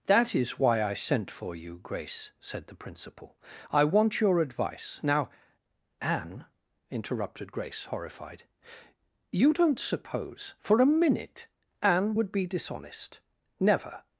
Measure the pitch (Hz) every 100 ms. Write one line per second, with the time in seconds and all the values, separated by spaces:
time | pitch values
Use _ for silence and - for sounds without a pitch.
0 | - 208 233 151 123 - 131 113 104 101
1 | - 127 101 - 95 85 85 87 - 95
2 | 78 - - _ - 98 - 92 - -
3 | - - - _ - - - 147 151 196
4 | 220 - 214 175 147 - 98 - - -
5 | 143 147 135 _ _ _ _ _ _ _
6 | 143 151 82 104 - _ _ _ _ 123
7 | 107 117 101 - 95 - 78 - - 101
8 | 85 - 76 - _ _ - - - _
9 | _ _ _ 180 277 311 339 240 - 160
10 | - 113 73 - - - - 226 262 311
11 | 339 185 - - - _ _ _ 202 180
12 | 208 220 202 202 180 185 - - 71 -
13 | - - _ _ _ _ 196 165 - -
14 | _